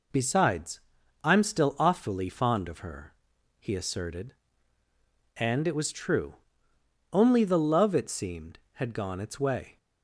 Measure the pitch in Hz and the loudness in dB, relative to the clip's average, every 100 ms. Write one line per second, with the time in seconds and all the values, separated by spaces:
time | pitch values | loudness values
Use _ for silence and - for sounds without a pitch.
0 | _ 135 123 190 156 87 80 - _ _ | _ -2 2 4 4 2 -8 -16 _ _
1 | _ _ 151 196 208 - 143 - 160 180 | _ _ 4 4 4 2 0 4 2 2
2 | - 95 92 - 123 113 85 82 92 71 | -4 -4 -6 0 0 0 -4 -10 -12 -12
3 | 73 _ _ _ _ _ - 92 - 104 | -18 _ _ _ _ _ -6 -4 -4 -6
4 | 87 85 - _ _ _ _ _ _ _ | -8 -8 -12 _ _ _ _ _ _ _
5 | _ _ _ - 117 127 160 147 147 - | _ _ _ -4 -2 0 0 -2 -4 -6
6 | - 139 71 - _ _ _ _ _ _ | 0 0 0 -12 _ _ _ _ _ _
7 | _ 180 240 240 202 180 151 156 208 160 | _ 4 4 4 4 2 4 4 4 2
8 | - - 95 85 80 - _ - 123 110 | -2 -8 -6 -8 -12 -18 _ -8 -6 -4
9 | 95 92 107 - 139 117 - _ _ _ | -6 -6 -8 -4 -2 -2 -6 _ _ _